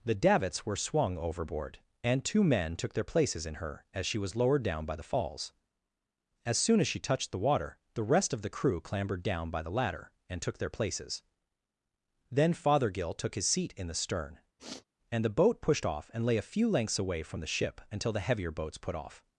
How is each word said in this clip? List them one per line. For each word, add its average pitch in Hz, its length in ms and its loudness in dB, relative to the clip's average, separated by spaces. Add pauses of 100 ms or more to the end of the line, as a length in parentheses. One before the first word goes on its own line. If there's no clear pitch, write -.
The 113 120 2
davits 135 500 4
were 104 100 0
swung 98 440 0
overboard, 78 600 -4 (240)
and 127 220 2
two 214 180 4
men 95 320 4
took - 180 -6
their 110 100 0
places 120 420 0
in 78 100 -6
her 76 380 -8
as 95 140 -4
she - 100 -2
was 98 180 -2
lowered 127 280 2
down 80 220 -2
by 78 100 -4
the - 80 -12
falls. - 500 -4 (880)
As 120 140 0
soon 226 220 6
as 156 80 4
she - 120 -4
touched - 320 -2
the 98 80 -4
water 101 380 0 (160)
the 117 100 -2
rest 143 300 4
of 113 80 -4
the 101 80 -4
crew 95 320 0
clambered 98 400 -2
down 82 300 -2
by 85 100 -2
the 80 100 -6
ladder 101 420 -4 (160)
and 87 120 -6
took - 160 -4
their - 140 -4
places; - 500 -4 (1080)
then 151 220 4
Fothergill 98 600 2
took - 220 -4
his 95 120 -2
seat - 300 -2
in 95 80 -6
the 82 80 -6
stern, 80 460 -4 (720)
and 113 120 0
the 107 140 0
boat 202 240 4
pushed - 240 2
off 78 260 -2
and 117 140 -2
lay 117 120 4
a - 120 -4
few 226 180 2
lengths 131 300 0
away 90 240 -2
from 107 200 -8
the 80 40 -6
ship - 340 -2 (120)
until 107 200 -2
the 104 60 -2
heavier 92 320 0
boats 78 280 -6
put - 180 -6
off. - 280 -10 (140)